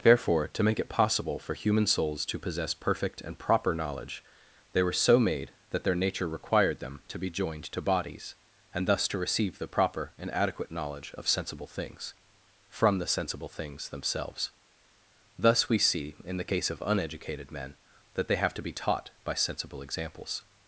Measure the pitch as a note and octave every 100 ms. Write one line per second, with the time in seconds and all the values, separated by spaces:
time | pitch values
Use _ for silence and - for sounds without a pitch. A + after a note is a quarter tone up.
0 | - A#2+ - E2 D2 - G#2+ A2 - -
1 | G#2+ - D#2+ D2+ - - G#2+ G#2+ G#2 -
2 | D#2 D2+ - E2+ F#2 D#2+ D#2 - - G2
3 | G2 - - - - A2+ F#2+ E2 D2+ C2+
4 | A#1 - - - - - _ F#2 F2+ F2
5 | - B2 G#2 D2+ C#2 - _ F2+ G2 F2+
6 | F#2+ - F2 D#2 - A2 F#2 D2 C2 C#2
7 | - F2 F#2 F2 F2+ D#2 D2 - E2+ F#2
8 | E2 - - - _ _ _ F2+ F#2+ G2
9 | - F#2+ F2+ - G2+ - - - F#2 D#2+
10 | D2 - F2+ F2+ G2 - E2+ E2 D2 C#2+
11 | - - - - E2 D#2 - - D#2+ -
12 | - - _ _ _ _ _ - A2 F#2+
13 | F2 - E2 D2 D#2 - D#2 C#2+ - C#2+
14 | - D#2+ - - - _ _ _ _ _
15 | _ _ _ - A2+ A#2 - A2+ - F2
16 | D2 - E2+ F#2 F#2 F#2 - E2 F2+ G#2
17 | E2 D#2 - C#2+ C#2+ D2 C2+ - _ -
18 | _ - F2+ F2+ F#2 - E2+ - - -
19 | - _ - E2 - D#2+ D#2+ C#2+ C#2 -
20 | D#2+ - - - _ _